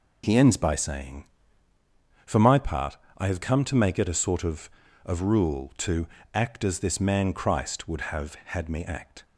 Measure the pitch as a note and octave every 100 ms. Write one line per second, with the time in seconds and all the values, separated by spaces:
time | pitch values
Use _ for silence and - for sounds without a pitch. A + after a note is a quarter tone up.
0 | _ _ - A2+ C#3 G2+ D#2+ D2 - C#2
1 | C#2 C#2 - _ _ _ _ _ _ _
2 | _ _ - A2 A2+ C#3 - D2 C#2 -
3 | _ - G2 F#2 - C3 C3+ C3 G2+ F#2
4 | F#2 E2 - F2 E2+ D#2+ - - _ _
5 | - E2+ F#2+ A2 E2 C#2 C2+ - - E2+
6 | E2 - - G#2 A#2+ - G2+ F2 G2 -
7 | G2 G2 F#2+ E2+ - D#2+ - - - D#2
8 | - D#2 D2 - - F#2 D#2 D#2 E2+ D#2+
9 | - - _